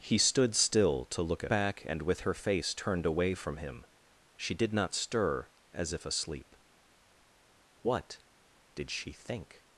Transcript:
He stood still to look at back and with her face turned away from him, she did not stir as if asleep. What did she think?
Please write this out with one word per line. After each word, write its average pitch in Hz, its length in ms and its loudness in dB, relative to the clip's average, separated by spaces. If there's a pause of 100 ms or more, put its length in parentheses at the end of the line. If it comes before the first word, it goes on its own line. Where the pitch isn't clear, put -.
He 120 140 2
stood 120 380 4
still 78 560 4
to - 100 -2
look 82 220 0
at 78 100 0
back 101 400 0
and 80 160 -4
with 85 180 0
her 95 140 -2
face 95 400 -2
turned 87 320 -2
away 87 260 2
from 76 240 -6
him, 71 300 -10 (500)
she - 160 -6
did 107 220 0
not 101 180 0
stir 80 560 0 (240)
as 82 180 -4
if 82 140 -6
asleep. - 500 -6 (1300)
What 113 380 -2 (560)
did 71 160 -6
she - 200 -8
think? - 520 -12 (140)